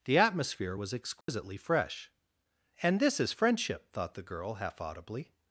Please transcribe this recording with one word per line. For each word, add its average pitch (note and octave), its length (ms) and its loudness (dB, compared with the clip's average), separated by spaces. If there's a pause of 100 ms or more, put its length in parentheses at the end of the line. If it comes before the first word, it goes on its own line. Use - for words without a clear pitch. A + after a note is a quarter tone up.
The C3 120 4
atmosphere D#3 600 2
was G2 180 -6
exquisitely G2+ 640 -8
fresh." - 540 -2 (720)
And F#3 180 4
this C#4 200 2
is A#2+ 120 2
friendship!" A3 640 0
thought F2+ 220 -4
the F#2+ 80 -10
girl, F2+ 320 -6
half G2 260 -6
audibly. E2+ 520 -8 (180)